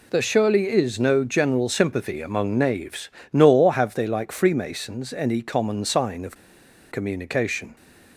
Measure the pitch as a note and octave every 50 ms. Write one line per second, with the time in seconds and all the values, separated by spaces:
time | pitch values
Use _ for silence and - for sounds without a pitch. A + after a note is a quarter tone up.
0 | _ _ - E3 C#3 - - A3 G#3+ G#3+ G#3 G3+ F#3+ G3 A3 G3+ C#3+ B2 A2 G#2+
1 | B2 C3+ C3+ C3+ C3+ B2 - E3 D3+ C#3 C3 B2 A#2+ A#2+ - - F#3 D#3+ - A#2
2 | - - - D2 D#2 E2+ G#2 G#2 G#2 G2+ G#2 A#2+ C#3+ C3+ A2+ F2+ D#2+ - - -
3 | - - _ - - _ - C#3+ D#3 D3+ B2+ B2+ E3 F#3 C#3 C3+ B2 G#2+ - -
4 | A2+ G#2+ A2 A2 A2 - - - - F#3 F3 B2 F#2 D#2 E2 - - - G2 A#2+
5 | C3 B2+ - - D#3 A#2+ A2+ A#2 A#2+ - - B2+ A2+ G#2+ G#2 G#2 G#2 - - D#3
6 | C3 G#2+ F2 F2 F#2 F2+ - - _ _ - - - - _ - - _ - -
7 | G2+ G2+ F#2+ F2+ F2+ E2+ - C3+ A#2 G2 - - - - - _ _ _ _ _
8 | _ _ _